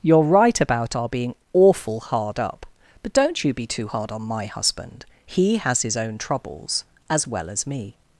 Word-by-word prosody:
You're 160 -2 +7
right 205 +9 +6
about 120 0 0
our 120 -1 -3
being 120 0 -4 0.2
awful 180 - +5
hard 105 -2 -4
up. - - -5 0.4
But - - -10
don't 285 - +3
you 140 -3 +1
be 120 -2 -7
too 110 0 -5
hard 105 0 -6
on 110 +1 -8
my 110 -2 -5
husband. 110 - -2 0.2
He 195 +5 +2
has 125 - +1
his 115 +1 -1
own 110 -1 -5
troubles - - -4 0.3
as 155 -1 +2
well 115 -5 -7
as 105 - -2
me. 130 -8 -9
120 Hz, 190 wpm, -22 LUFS, 110-160 Hz, 0.4 s, You're